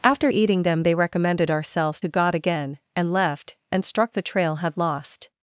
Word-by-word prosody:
After 275 Hz, +4 st, +5 dB
eating 205 Hz, -6 st, +3 dB
them 165 Hz, -2 st, +1 dB
they 170 Hz, 0 st, +4 dB
recommended 175 Hz, -1 st, +1 dB
ourselves 155 Hz, 0 st, -1 dB
to 185 Hz, -, -3 dB
God 175 Hz, +1 st, +2 dB
again, 150 Hz, -4 st, -2 dB, 0.2 s
and 175 Hz, -1 st, 0 dB
left, 180 Hz, -6 st, -1 dB
and 190 Hz, 0 st, 0 dB
struck 225 Hz, +2 st, 0 dB
the 200 Hz, -, -3 dB
trail 170 Hz, -4 st, 0 dB
had 165 Hz, 0 st, -4 dB
lost. 170 Hz, -, -3 dB
175 Hz, 185 wpm, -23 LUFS, 160-190 Hz, 0.2 s, After